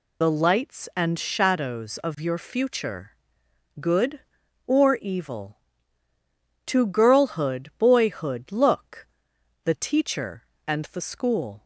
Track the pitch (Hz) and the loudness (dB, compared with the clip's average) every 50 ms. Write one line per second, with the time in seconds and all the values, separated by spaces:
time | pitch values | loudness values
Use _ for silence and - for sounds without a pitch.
0 | _ _ _ _ 160 165 156 151 160 170 185 226 269 _ - - - - _ 180 | _ _ _ _ 0 2 2 4 4 4 4 2 0 _ -12 -16 -16 -8 _ -2
1 | 170 165 170 160 - - - - 202 190 185 156 147 127 120 113 110 107 - - | 0 0 -2 -2 -4 -8 -2 2 2 2 2 0 -2 -6 -6 -8 -8 -10 -12 -6
2 | - 165 151 143 156 170 170 170 - - - 240 269 262 - - - 123 101 90 | -6 -6 -6 -4 -4 -4 -4 -4 -8 -8 -4 -4 -4 -4 -6 -6 -6 -6 -6 -8
3 | 95 - _ _ _ _ _ _ _ _ _ _ _ _ _ 151 143 170 170 185 | -12 -16 _ _ _ _ _ _ _ _ _ _ _ _ _ -6 -2 2 2 2
4 | 226 277 294 269 _ _ _ _ _ _ _ _ _ - 254 269 277 269 262 - | 2 0 -4 -12 _ _ _ _ _ _ _ _ _ 2 4 4 6 4 4 0
5 | - 202 190 185 156 - 123 107 98 101 - _ _ _ _ _ _ _ _ _ | -4 -4 -4 -4 -6 -6 -10 -10 -10 -12 -16 _ _ _ _ _ _ _ _ _
6 | _ _ _ _ _ _ _ _ _ _ _ _ _ - - 254 247 202 175 214 | _ _ _ _ _ _ _ _ _ _ _ _ _ -2 0 0 0 2 2 4
7 | 220 240 262 277 285 - - 160 147 135 131 131 135 - _ _ 220 247 247 240 | 6 6 6 6 4 2 0 -4 -2 -2 -2 -6 -10 -14 _ _ 4 6 6 6
8 | 226 214 - - 165 143 127 120 127 - 196 220 277 262 185 - _ _ - - | 4 0 -2 -4 -6 -4 -4 -6 -8 -8 0 2 4 2 2 0 _ _ -20 -20
9 | - _ _ _ _ _ _ _ _ _ _ _ _ 165 160 _ - - - 302 | -20 _ _ _ _ _ _ _ _ _ _ _ _ -2 -2 _ -4 0 0 0
10 | 302 - - - 127 95 85 113 _ _ _ _ _ - 151 151 156 - - 180 | 0 -2 -6 -6 -8 -8 -10 -14 _ _ _ _ _ -6 -4 -4 -6 -8 -10 -10
11 | - - - _ - 247 233 185 135 107 101 107 _ | -10 -10 -8 _ -2 -2 -2 -2 -4 -6 -10 -14 _